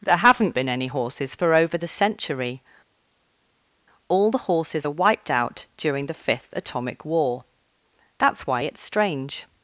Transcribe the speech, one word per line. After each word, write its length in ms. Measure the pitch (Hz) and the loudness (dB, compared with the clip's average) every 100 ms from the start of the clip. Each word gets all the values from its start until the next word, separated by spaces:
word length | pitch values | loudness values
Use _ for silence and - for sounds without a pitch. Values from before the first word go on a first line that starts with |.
"There 140 | - 170 | 2 6
haven't 340 | 226 247 202 | 6 6 2
been 180 | - 131 | 0 -2
any 180 | 123 127 | -2 -2
horses 480 | 135 120 - 135 | -4 -4 -4 -8
for 180 | - 170 | -2 4
over 240 | 160 165 165 | 4 4 -2
the 100 | 170 | -4
century. 760 | - 208 208 - 135 123 131 _ _ _ _ _ _ _ _ _ _ _ _ _ _ _ | 0 0 0 -6 -4 -6 -8 _ _ _ _ _ _ _ _ _ _ _ _ _ _ _
All 240 | 185 208 | 2 2
the 140 | 247 - | 0 0
horses 380 | 170 160 160 | 0 0 -4
are 60 | 147 | -4
wiped 380 | 151 190 220 - | 2 2 2 0
out 380 | 127 120 - - - | 0 0 -6 -16 -4
during 300 | 156 139 139 | -2 -2 -4
the 60 | |
Fifth 360 | 160 - 123 - | -6 -2 -2 -4
Atomic 520 | - - 127 123 - | -10 -6 -6 -6 -8
War. 400 | 151 165 139 123 - _ _ _ _ _ _ _ | -2 0 0 -4 -12 _ _ _ _ _ _ _
That's 280 | - - - | 0 0 -2
why 160 | 123 | -2
it's 200 | 139 - | -2 -6
strange." 640 | - 214 208 143 139 - - _ | -4 0 0 -2 -6 -10 -14 _